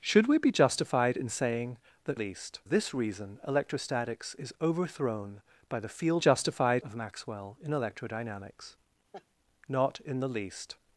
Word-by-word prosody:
Should 210 +1 +7
we 300 +4 +6
be 300 -4 +5
justified 125 - +5
in 125 - -4
saying 120 0 -1 0.3
that 150 -6 -3
least 100 -7 -7
this 200 -2 +1
reason 105 -4 -4
electrostatics 135 -4 -2
is 135 -3 -9
overthrown 135 - -1 0.3
by 120 -3 -3
the 110 - -8
field 165 +4 +1
justified 125 -4 +5
of 115 -2 -8
Maxwell 105 -2 -9
in 150 -2 -6
electrodynamics? 110 -5 -5 1.0
Not 135 0 +1
in 130 -3 -3
the 135 - -1
least. 100 -7 -7
125 Hz, 135 wpm, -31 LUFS, 110-145 Hz, 1.0 s, Should